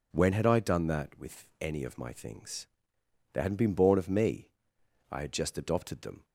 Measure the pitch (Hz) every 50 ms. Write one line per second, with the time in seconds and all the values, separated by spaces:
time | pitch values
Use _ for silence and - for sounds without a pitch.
0 | _ _ - 76 90 95 98 107 110 117 117 117 101 - 87 87 82 80 80 76
1 | 69 - - - - 76 - - - _ _ _ - 80 78 76 65 62 - -
2 | 62 60 - - - - 53 - - - - - - _ _ _ _ _ _ _
3 | _ _ _ _ _ _ - - 73 95 101 101 117 107 90 90 92 95 98 98
4 | 87 92 95 104 113 92 58 - - _ _ _ _ _ _ _ _ _ _ _
5 | _ _ - 69 73 69 - - 78 - - 80 69 - 80 87 - - 80 64
6 | - - 50 - _ _